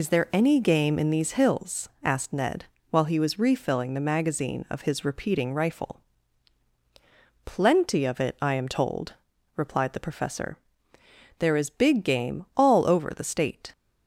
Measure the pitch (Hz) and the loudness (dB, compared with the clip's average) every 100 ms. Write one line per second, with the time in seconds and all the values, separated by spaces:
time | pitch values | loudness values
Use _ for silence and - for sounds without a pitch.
0 | 156 170 - 185 254 294 196 156 147 151 | 0 0 2 2 4 4 4 2 2 0
1 | 156 156 160 - 269 147 - - - _ | 0 0 -2 2 2 2 -6 -12 -12 _
2 | 160 135 - 143 127 - - _ _ 160 | -2 -2 -4 -4 -4 -6 -14 _ _ 0
3 | 156 160 156 202 240 254 - 127 123 135 | 2 0 0 0 0 0 0 -2 -2 -4
4 | 147 156 160 143 131 123 - - - 143 | -2 0 -2 -2 -6 -6 -8 -4 -4 -2
5 | 143 - 208 175 127 143 160 - - - | -4 -4 -4 -2 -2 -2 -4 -4 -10 -10
6 | _ _ _ _ _ _ _ _ _ _ | _ _ _ _ _ _ _ _ _ _
7 | _ _ _ _ - - 202 359 349 175 | _ _ _ _ -12 2 4 4 2 0
8 | 131 127 131 - 143 135 127 - 135 - | 0 -2 -4 -2 -2 -2 -4 -2 -2 -2
9 | 160 - _ _ _ - 143 135 131 - | -10 -16 _ _ _ -8 -4 -2 -2 -4
10 | - - 135 - - - _ _ _ _ | -10 -6 -8 -6 -10 -10 _ _ _ _
11 | _ - - _ 165 151 143 _ 277 254 | _ -20 -20 _ 0 0 -2 _ 2 4
12 | 170 127 123 143 185 - 269 214 - 175 | 0 -2 -2 -8 -4 4 6 6 6 2
13 | 151 - - - 160 - - _ _ _ | 0 -8 -6 -2 -2 -4 -20 _ _ _